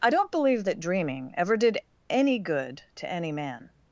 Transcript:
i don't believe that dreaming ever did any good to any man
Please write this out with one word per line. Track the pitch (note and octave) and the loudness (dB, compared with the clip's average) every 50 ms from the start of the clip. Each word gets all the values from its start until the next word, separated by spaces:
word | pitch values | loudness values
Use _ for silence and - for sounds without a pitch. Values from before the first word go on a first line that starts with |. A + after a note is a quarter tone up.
| - | 4
i | |
don't | A#3+ C#4+ F4+ G#4 F#4+ | 4 4 4 2 2
believe | - E4 C#4+ C4+ B3+ A3 G3 | 0 2 4 4 2 2 0
that | F#3+ E3+ - | -2 -2 -2
dreaming | D#3+ E3+ F#3 F#3+ E3 C#3+ C3 C3+ B2+ C3 - | -2 -2 0 0 0 -2 -4 -6 -10 -8 -2
ever | - F3 F#3+ A3+ | -2 0 0 2
did | G#3+ A#3 A#3 G#3+ - _ _ _ _ _ _ | 4 4 2 2 0 _ _ _ _ _ _
any | - B3+ C#4 C#4 B3+ A#3 | 2 2 4 4 2 0
good | F#3 E3+ D#3 C#3 C3 B2+ B2+ - - _ _ | -2 -2 -2 -2 -2 -6 -10 -16 -18 _ _
to | - - C3+ | -12 -10 -6
any | F3+ F3 E3+ D#3+ | -6 -4 -4 -4
man | D3 D3 D3 C#3 B2 A#2 A2+ - _ _ _ _ | -4 -6 -6 -8 -8 -12 -16 -20 _ _ _ _